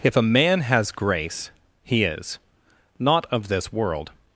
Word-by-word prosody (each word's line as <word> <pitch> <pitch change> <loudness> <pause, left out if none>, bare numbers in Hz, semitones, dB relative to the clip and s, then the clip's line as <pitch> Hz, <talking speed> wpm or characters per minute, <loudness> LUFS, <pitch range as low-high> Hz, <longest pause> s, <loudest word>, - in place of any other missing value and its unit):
If - - +3
a 130 - +6
man 140 +11 +4
has 120 -6 +2
grace 90 -6 -3 0.3
he 120 -4 +1
is" 85 -7 -4 0.6
not 155 +6 +3
of 115 -5 -2
this 95 -2 -3
world." 90 -9 -4
110 Hz, 150 wpm, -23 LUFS, 100-130 Hz, 0.6 s, a